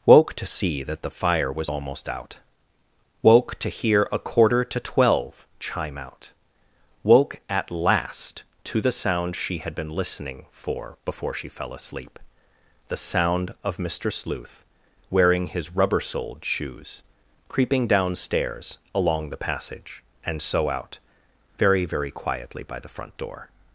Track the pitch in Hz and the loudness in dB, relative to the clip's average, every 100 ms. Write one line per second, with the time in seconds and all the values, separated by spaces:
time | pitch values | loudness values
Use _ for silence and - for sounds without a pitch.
0 | - 123 117 - 98 - 90 71 65 80 | 10 8 8 -4 -4 0 0 -2 -6 -6
1 | 80 - 90 85 67 71 78 73 69 67 | -8 -2 0 0 0 -2 -4 -4 -6 -8
2 | - 62 62 - _ _ _ _ _ _ | -8 -10 -12 -20 _ _ _ _ _ _
3 | _ _ 110 117 120 - 107 - 113 104 | _ _ 8 8 6 -6 -6 -2 2 4
4 | 104 104 - - 110 123 120 127 - - | 2 -2 0 4 6 4 0 -4 -2 2
5 | 123 78 62 - - _ - 90 78 71 | 4 2 -2 -14 -20 _ -8 -6 -6 -8
6 | 65 _ - _ _ _ _ _ _ _ | -12 _ -20 _ _ _ _ _ _ _
7 | 104 120 139 - - 98 - 85 87 101 | 6 6 6 -6 -4 -4 -4 0 2 2
8 | - - - - - _ - 110 123 - | 0 -10 -10 -12 -20 _ -4 0 0 0
9 | 101 90 87 87 - 85 80 80 78 80 | -2 0 -2 -6 -6 -6 -6 -8 -6 -4
10 | 90 - 71 65 - - - 65 57 - | -4 -4 -8 -12 -18 -12 -6 -6 -8 -10
11 | - - 76 - 73 - 65 65 - 71 | -10 -6 -6 -6 -12 -10 -10 -8 -8 -8
12 | 67 - - _ _ _ _ _ _ 90 | -12 -20 -20 _ _ _ _ _ _ -4
13 | - 95 87 90 90 - 101 90 87 - | 0 2 2 0 -2 -6 -6 -4 -4 -2
14 | 110 - 85 69 60 - _ _ _ _ | -2 -4 -6 -8 -8 -20 _ _ _ _
15 | _ 92 90 90 87 90 82 90 98 92 | _ 4 4 4 0 -4 -4 0 2 2
16 | - - 58 60 - - 71 60 - - | -2 -6 -6 -10 -6 -6 -6 -10 -16 -18
17 | _ _ _ _ _ - 127 131 117 101 | _ _ _ _ _ -2 0 0 2 2
18 | 92 90 - 85 65 58 - - _ 101 | 2 -2 -2 -2 -2 -6 -14 -16 _ 0
19 | 87 80 78 - - 73 - - - - | 0 0 -4 -8 -6 -6 -8 -12 -14 -20
20 | _ _ - 78 - 85 76 65 - - | _ _ -8 -4 -2 0 0 -4 -8 -18
21 | _ _ _ _ _ - 101 95 87 78 | _ _ _ _ _ 0 2 2 0 -4
22 | 71 - - 64 62 - - 62 64 - | -4 -6 -6 -6 -8 -14 -10 -12 -12 -14
23 | 53 - 57 50 - _ _ | -14 -10 -10 -10 -18 _ _